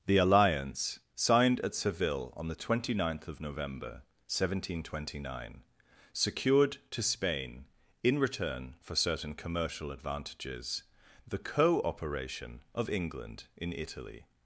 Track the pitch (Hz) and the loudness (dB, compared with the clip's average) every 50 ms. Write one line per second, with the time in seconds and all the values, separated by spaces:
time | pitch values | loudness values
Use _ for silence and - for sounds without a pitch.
0 | _ - 98 95 90 92 98 101 104 95 80 69 69 67 64 - - - - - | _ 6 6 6 8 8 8 8 8 8 4 2 -2 -4 -6 -6 -6 -6 -8 -10
1 | _ _ _ - - - 117 120 123 127 127 - - 104 - - - 104 85 85 | _ _ _ -4 4 6 6 8 8 6 4 4 0 -2 -2 0 -2 -2 0 2
2 | 92 80 71 67 64 65 - - 82 80 80 - - - 117 120 117 - 120 101 | 0 0 2 -2 -4 -6 -8 -6 -6 -6 -6 -6 0 0 0 0 2 -2 0 0
3 | 87 82 80 78 - - 78 - 78 73 71 73 73 69 67 64 62 60 57 62 | 0 0 0 -4 -6 -10 -10 -8 -8 -6 -4 -4 -4 -4 -6 -8 -8 -10 -10 -12
4 | - _ _ _ _ - - - 95 87 98 95 - - 90 82 78 - - 76 | -18 _ _ _ _ -8 -2 0 0 2 0 -2 -2 -4 -4 -6 -4 -6 -6 -6
5 | 73 - - 73 69 65 65 62 60 55 - - - _ _ _ _ _ _ - | -6 -6 -8 -8 -6 -6 -6 -6 -8 -10 -14 -18 -20 _ _ _ _ _ _ -20
6 | - _ _ - - 107 - - - 131 135 139 143 139 - - _ _ - - | -20 _ _ -2 -2 -2 -2 0 2 4 6 6 6 4 2 -10 _ _ -6 -4
7 | 110 - - - 95 90 80 67 65 62 60 62 67 - _ _ _ _ _ _ | -2 -2 -2 0 0 -2 -2 -2 -4 -8 -10 -14 -16 -20 _ _ _ _ _ _
8 | - 123 135 147 135 120 - - 95 76 65 64 64 64 - - _ - 85 - | 2 2 4 4 2 0 0 -2 -2 -2 -2 -4 -8 -10 -14 -16 _ -4 -2 0
9 | - 90 80 76 - 78 73 - - 85 85 85 82 78 - - 78 71 69 67 | 0 0 0 -2 -4 -8 -8 -8 -6 -4 -2 -2 -2 -2 -4 -6 -8 -8 -8 -8
10 | - 71 71 73 69 - - - - 67 64 62 60 - - - - _ _ _ | -6 -6 -6 -6 -8 -10 -12 -10 -10 -8 -8 -8 -6 -8 -8 -8 -8 _ _ _
11 | _ - - - _ - - - - - - 147 156 170 175 135 - 82 76 - | _ -20 -20 -20 _ -8 -8 -8 -6 -4 2 4 4 4 4 2 0 -2 -2 -2
12 | 82 76 73 69 65 65 - - 64 60 58 58 - _ - - 120 - 82 95 | -4 -4 -4 -4 -4 -6 -8 -10 -10 -12 -12 -14 -16 _ -4 -4 -2 0 0 -2
13 | 87 80 - 65 57 55 55 - - _ _ - 85 87 82 - 78 - - - | -2 -2 -4 -8 -10 -10 -12 -14 -16 _ _ -8 -6 -6 -4 -4 -6 -8 -8 -12
14 | 62 52 53 57 - _ _ _ _ | -12 -12 -14 -16 -18 _ _ _ _